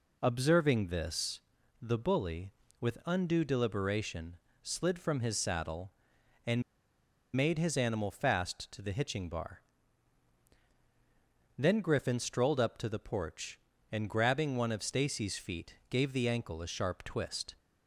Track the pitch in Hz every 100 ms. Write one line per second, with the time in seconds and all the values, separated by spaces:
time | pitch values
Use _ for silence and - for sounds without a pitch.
0 | _ _ 127 123 135 170 147 117 92 87
1 | 80 - - - _ _ _ _ 113 117
2 | 147 190 90 82 95 _ _ _ 120 -
3 | - 185 175 165 143 131 120 101 95 104
4 | 104 87 82 87 _ _ - - 170 175
5 | - 139 117 101 - 87 80 82 92 _
6 | _ _ _ _ - 120 - _ _ _
7 | _ _ _ 127 147 156 170 139 120 110
8 | 104 - 139 98 90 - - - 101 95
9 | 147 104 87 82 - - _ _ _ _
10 | _ _ _ _ _ _ _ _ _ _
11 | _ _ _ _ _ - 147 220 170 139
12 | - 120 - - 127 139 113 - 113 104
13 | - 107 80 - - - _ _ _ 107
14 | 104 110 117 135 151 127 117 107 - 127
15 | 143 - 101 - - 85 - - _ 127
16 | 139 131 120 120 117 82 85 - 95 87
17 | - 117 87 - - - _ _